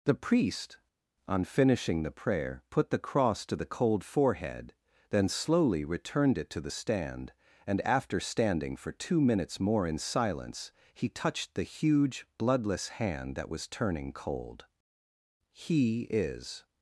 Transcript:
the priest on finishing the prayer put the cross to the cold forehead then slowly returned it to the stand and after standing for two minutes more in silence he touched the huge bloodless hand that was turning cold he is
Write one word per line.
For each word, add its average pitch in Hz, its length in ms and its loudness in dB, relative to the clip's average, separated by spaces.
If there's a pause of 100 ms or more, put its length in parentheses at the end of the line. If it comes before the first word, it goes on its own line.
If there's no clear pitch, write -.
the 131 100 4
priest - 640 0 (480)
on 95 160 2
finishing 113 600 4
the 73 80 -4
prayer 69 580 -4
put - 220 0
the 117 80 0
cross 123 460 0
to 101 100 -2
the 82 100 -4
cold 110 380 0
forehead 78 680 0 (360)
then 98 180 4
slowly 135 560 2
returned 95 540 2
it 76 140 -6
to - 80 -4
the 71 100 -6
stand 69 640 -4 (340)
and 98 140 0
after 113 400 0
standing 80 560 -2
for - 160 -10
two - 300 0
minutes 107 360 2
more 101 280 2
in 78 120 -2
silence 73 720 -4 (220)
he - 160 -4
touched - 460 -4
the 98 80 -2
huge 143 640 0 (100)
bloodless 113 520 0
hand 67 480 -4
that 76 120 -6
was 80 200 -8
turning 78 440 -2
cold 62 540 -8 (840)
he 120 600 0
is 67 560 -2 (160)